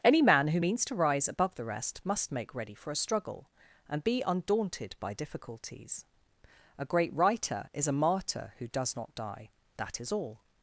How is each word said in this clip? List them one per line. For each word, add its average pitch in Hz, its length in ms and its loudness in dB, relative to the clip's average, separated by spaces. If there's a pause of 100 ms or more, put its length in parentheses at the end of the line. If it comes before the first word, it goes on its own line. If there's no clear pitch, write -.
Any 302 180 8
man 151 280 8
who 170 120 2
means 180 260 2
to 254 100 -6
rise 147 320 2
above 185 280 0
the 123 100 -6
rest 113 380 -6
must - 280 -4
make 123 240 -6
ready 110 180 -6
for 147 180 -10
a 147 40 -6
struggle - 540 -4 (400)
and 147 140 -4
be 240 220 2
undaunted 180 760 -2
by 98 140 -6
difficulties. - 920 -12 (720)
A 139 80 -4
great 170 280 0
writer 165 600 2
is 143 140 0
a 147 40 2
martyr 147 680 0
who 120 80 -8
does 131 280 -4
not 117 200 -10
die; 107 340 -10 (280)
that - 220 -6
is 120 120 -6
all. 151 280 -4 (240)